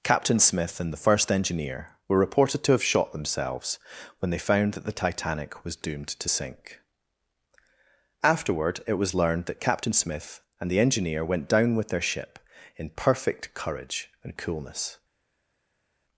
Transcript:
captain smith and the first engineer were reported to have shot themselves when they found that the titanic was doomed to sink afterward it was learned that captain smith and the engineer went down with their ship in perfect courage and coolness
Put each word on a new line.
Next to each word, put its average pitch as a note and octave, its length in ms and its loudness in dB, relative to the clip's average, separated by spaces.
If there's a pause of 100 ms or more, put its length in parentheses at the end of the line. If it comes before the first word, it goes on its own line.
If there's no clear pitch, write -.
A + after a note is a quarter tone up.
captain - 360 4
smith F2 400 2
and E2+ 120 -2
the D2+ 120 -10
first G#2 280 4
engineer D#2+ 600 -2 (160)
were F#2+ 100 4
reported C3+ 460 4
to - 80 4
have B2 120 4
shot - 280 2
themselves C2+ 680 -6 (400)
when F2+ 140 -2
they E2+ 80 -2
found G#2 340 2
that - 100 -8
the - 80 -4
titanic D#2+ 720 -4
was E2 120 -6
doomed C#2+ 320 -8
to - 220 -6
sink - 520 -6 (1400)
afterward F2+ 640 2
it A2 60 0
was F#2+ 200 0
learned F2 340 2
that - 120 -8
captain - 340 -2
smith - 460 -4 (220)
and F2+ 100 -2
the F#2 80 4
engineer F2 460 2
went E2 240 -2
down A2+ 260 4
with A2 140 -2
their F2 120 0
ship - 380 -8 (380)
in D#2+ 140 -8
perfect - 600 0
courage - 560 -8 (140)
and - 140 -10
coolness - 640 -8 (1200)